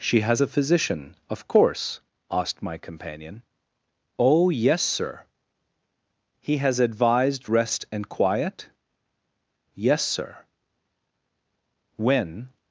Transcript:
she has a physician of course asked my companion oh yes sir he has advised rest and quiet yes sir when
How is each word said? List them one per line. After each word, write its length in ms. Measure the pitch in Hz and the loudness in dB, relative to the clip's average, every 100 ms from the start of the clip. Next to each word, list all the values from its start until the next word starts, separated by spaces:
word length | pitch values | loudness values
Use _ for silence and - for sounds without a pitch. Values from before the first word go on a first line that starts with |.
she 200 | - 117 | 2 2
has 200 | 107 120 | 2 0
a 80 | 135 | 0
physician 680 | - 139 165 - 82 71 - _ | 0 0 0 0 -6 -8 -20 _
of 200 | 107 - | -10 2
course 500 | 220 117 76 - - _ _ _ | 4 4 2 -10 -12 _ _ _
asked 320 | 90 90 - | -4 -4 -6
my 140 | 95 82 | -8 -8
companion 680 | - 82 85 76 78 107 _ _ _ _ _ _ _ - | -12 -12 -12 -12 -14 -16 _ _ _ _ _ _ _ 0
oh 320 | 123 160 180 | 4 4 2
yes 320 | 139 131 175 | 2 2 2
sir 440 | - - 76 64 - _ _ _ _ _ _ _ _ _ _ _ | -2 -4 -6 -8 -20 _ _ _ _ _ _ _ _ _ _ _
he 200 | - 147 | -4 0
has 200 | 139 123 | 0 2
advised 720 | 120 110 120 120 135 135 - | 0 4 4 4 2 -2 0
rest 380 | 113 113 - - | 0 0 -6 -6
and 160 | 107 101 | -8 -8
quiet 600 | - 95 107 165 - - _ _ _ _ _ _ _ _ _ _ | 0 2 2 -2 -6 -20 _ _ _ _ _ _ _ _ _ _
yes 300 | - 113 151 | -2 0 2
sir 400 | - - - - _ _ _ _ _ _ _ _ _ _ _ _ _ _ _ - | -2 -6 -8 -14 _ _ _ _ _ _ _ _ _ _ _ _ _ _ _ -2
when 540 | 113 135 87 87 127 _ _ | 0 2 -2 -8 -14 _ _